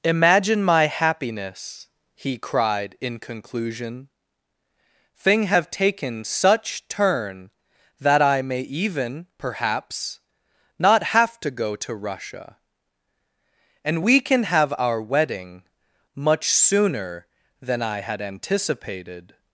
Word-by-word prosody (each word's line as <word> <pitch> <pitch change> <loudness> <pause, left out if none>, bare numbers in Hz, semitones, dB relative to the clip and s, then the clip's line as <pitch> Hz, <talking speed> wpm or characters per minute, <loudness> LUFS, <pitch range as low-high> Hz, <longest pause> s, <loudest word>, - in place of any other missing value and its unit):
"Imagine 185 +6 +4
my 165 -4 +5
happiness," 125 - -4 0.3
he 130 -3 -6
cried 105 -3 -2
in 120 -3 -6
conclusion: 115 +3 -9 1.1
"thing 205 +3 +3
have 180 -5 +2
taken 155 - -2
such 205 - +1
turn 105 - -2 0.5
that 145 +1 +4
I 140 -2 +4
may 130 -1 -4
even, 145 - -5
perhaps, - - -4 0.6
not 215 +3 +5
have 230 +1 +3
to 145 - -4
go 110 -4 -4
to 115 - -7
Russia! 100 -3 -10 1.3
And 160 +2 -2
we 255 +7 +6
can 255 -2 +2
have 155 -6 +2
our 120 -3 -1
wedding 95 -9 -2 0.5
much 155 +3 +1
sooner 130 - +3 0.3
than 125 -2 -3
I 105 -3 -3
had 105 0 -7
anticipated!" 95 - -5
135 Hz, 110 wpm, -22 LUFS, 110-180 Hz, 1.3 s, we